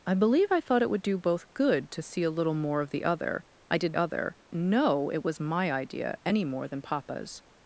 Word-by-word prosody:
"I 185 - +2
believe 250 - +5
I 360 -3 +5
thought 250 -5 +3
it 235 - +3
would 210 - 0
do 195 0 0
both 175 -1 -1
good 270 -1 +2
to 165 - -6
see 175 +3 -4
a 165 - +2
little 160 0 0
more 150 -1 0
of 145 - -4
the 145 +1 -4
other, 170 -1 -1 0.2
I 170 - +4
did 170 -1 -1
other 170 -1 -1 0.2
know 175 - +3
it 160 - -3
was 160 -1 -2
my 165 +2 0
idea 135 0 -4
any 200 +2 +2
more 130 -2 -4
than 140 -1 -7
papa's." 145 -3 -6
170 Hz, 225 wpm, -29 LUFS, 155-200 Hz, 0.2 s, believe